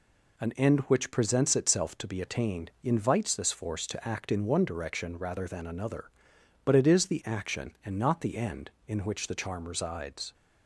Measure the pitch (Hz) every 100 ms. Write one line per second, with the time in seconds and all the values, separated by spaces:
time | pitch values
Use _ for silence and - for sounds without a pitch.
0 | _ _ _ _ 117 - 143 143 - 131
1 | - - 113 123 147 120 - 104 80 -
2 | 95 92 90 - 113 87 82 _ 131 117
3 | 110 175 214 - - - 85 80 - -
4 | 117 107 - 104 104 160 190 85 82 -
5 | 85 85 90 92 92 92 82 85 110 -
6 | - _ - _ _ _ - 135 135 180
7 | - 165 - 110 - - 67 _ 104 95
8 | 127 170 110 101 113 69 69 _ - 107
9 | 95 98 - 90 98 87 85 85 85 85
10 | 71 - - _ _ _